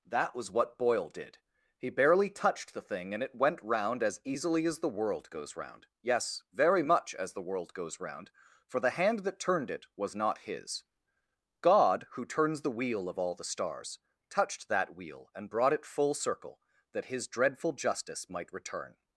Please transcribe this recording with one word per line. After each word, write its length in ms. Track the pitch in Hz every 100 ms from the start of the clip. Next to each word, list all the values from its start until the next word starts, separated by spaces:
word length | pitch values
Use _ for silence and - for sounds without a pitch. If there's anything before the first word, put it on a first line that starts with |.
"That 280 | _ 117 160
was 160 | 123 98
what 300 | 101 117 -
Boyle 300 | 120 113 80
did; 280 | 87 65 - _ _ _ _
he 140 | 127
barely 400 | 123 139 180 202
touched 420 | 202 202 - -
the 80 | 110
thing, 320 | - 98 92
and 80 | 107
it 140 | 131
went 260 | 113 139 170
round 400 | 104 113 104 123
as 180 | 107 -
easily 420 | 135 143 170 165
as 140 | 165 151
the 100 | 160
world 420 | 104 107 82 -
goes 280 | 80 73 -
round. 300 | 69 57 _ _
Yes, 400 | 113 120 - - _
very 280 | 95 156 185
much 320 | 147 170 -
as 200 | - 92
the 80 | -
world 320 | 87 95 85
goes 260 | - 82 -
round, 320 | 87 71 95 _ _ _ _
for 120 | 127
the 120 | 123
hand 320 | 139 190 233
that 160 | 185 -
turned 320 | - 180 110
it 160 | 78 - -
was 180 | 98
not 320 | 98 107 - -
his. 380 | 71 50 - _ _ _ _ _ _ _ _
God, 440 | 170 202 113 101 -
who 140 | - 117
turns 360 | - 156 151
the 100 | 147
wheel 380 | 113 127 107 90
of 80 | 87
all 160 | 90
the 100 | 87
stars, 540 | - - 90 65 - - _ _ _
touched 380 | 196 196 - -
that 260 | 101 92
wheel 380 | 87 85 67 -
and 160 | - 101
brought 240 | 110 131
it 120 | 151 -
full 280 | - 143
circle, 460 | 147 127 - - 62 _ _ _
that 140 | 107 -
His 200 | 127 107
dreadful 460 | 113 135 131 165
justice 580 | 143 120 98 - 78 -
might 220 | 90 85
return." 460 | 95 - 90 67 _ _